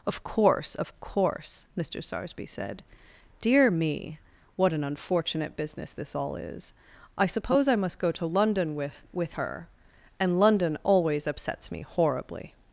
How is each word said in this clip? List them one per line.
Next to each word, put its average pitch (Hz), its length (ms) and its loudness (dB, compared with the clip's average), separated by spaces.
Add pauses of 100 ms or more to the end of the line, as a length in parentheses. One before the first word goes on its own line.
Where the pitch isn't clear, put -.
"Of - 160 -6
course! - 500 2
Of - 260 -6
course!" - 760 -2
Mister - 260 -4
Sarsby - 460 -8
said. 98 360 -8 (560)
"Dear 262 300 4
me, 160 480 -2 (380)
what 185 180 2
an 151 100 -2
unfortunate 156 720 -2
business - 380 -8
this - 220 -8
all 143 200 -4
is! - 380 -10 (460)
I 190 80 4
suppose 262 400 2
I 262 80 4
must 196 240 -2
go 170 140 2
to 170 120 -4
London 185 500 2
with 143 280 -6 (100)
with 175 220 -4
her, 139 360 -6 (520)
and 180 180 4
London 190 460 4
always 160 420 4
upsets - 460 -6
me 80 80 -8
horribly." - 760 -2 (180)